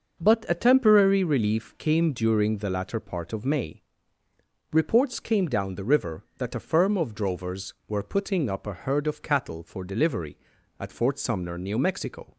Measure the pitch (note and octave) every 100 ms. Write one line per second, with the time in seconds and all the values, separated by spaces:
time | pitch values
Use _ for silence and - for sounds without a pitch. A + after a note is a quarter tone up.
0 | _ _ E3+ A3+ - F3 A#3+ C4 A3 G#3+
1 | G3 G3 F3 C#3 G#2 A2 - _ D3+ D#3+
2 | E3 B2+ A2+ A2 G#2+ G#2+ G#2 F#2 F#2 A2+
3 | - F2 E2 G#2+ B2 D3 D#2+ - _ _
4 | _ _ _ _ _ _ _ D#3 D#3 A3+
5 | C4 - - G#3+ F3+ A2+ G2 F#2+ G2+ C#3+
6 | E2+ D#2+ _ _ B2 A#2+ - D#3+ F#3+ G3+
7 | C3+ G#2 G2+ F2+ F2+ F#2+ - _ _ G#2
8 | - G3 G3 F#3+ B2+ G2 A2 F2+ - C#3+
9 | D3 D3 - C#3+ - E2 E2+ F#2+ F#2 G2+
10 | D#3+ B2+ D#2 - _ _ _ _ G#2 -
11 | A#2+ C#3+ - G2+ F2 F2 F#2 A2 E3+ F#3
12 | C3+ - -